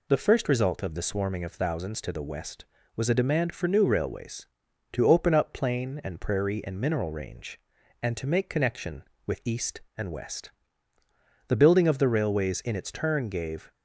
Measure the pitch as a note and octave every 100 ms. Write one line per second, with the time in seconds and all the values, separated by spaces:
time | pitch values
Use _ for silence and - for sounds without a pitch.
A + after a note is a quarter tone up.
0 | _ C#3 - A3+ - B2 G2 F2+ F#2 D#2+
1 | - G2+ G2 F#2 E2+ - F2+ E2 F#2+ G#2+
2 | - D#2 D2 D2 - - - _ _ -
3 | A2+ A#2+ B2+ D#3 E3+ - F3 G3+ F3 F#2+
4 | C#2 G1+ G1+ - - _ _ _ _ -
5 | A#2+ E3+ F3 D#3 - - C3 B2 B2+ C#3+
6 | F#2 - - G2 G2+ G#2+ - F#2+ C3 D3+
7 | E2+ D#2 B1+ A#1 - - _ _ _ _
8 | A#2+ A#2 C3+ E3+ - D#3 B2+ - E2+ D2
9 | - _ - F#2+ - A#2 - - - -
10 | G2 D2+ - - - _ _ _ _ _
11 | _ _ _ _ _ A2 D3 F3 E3 C#3
12 | C3+ A2+ G#2+ G2+ F#2+ F#2 - G2+ - -
13 | D#3+ D3+ A#2 F#2 D#2+ D#2+ - _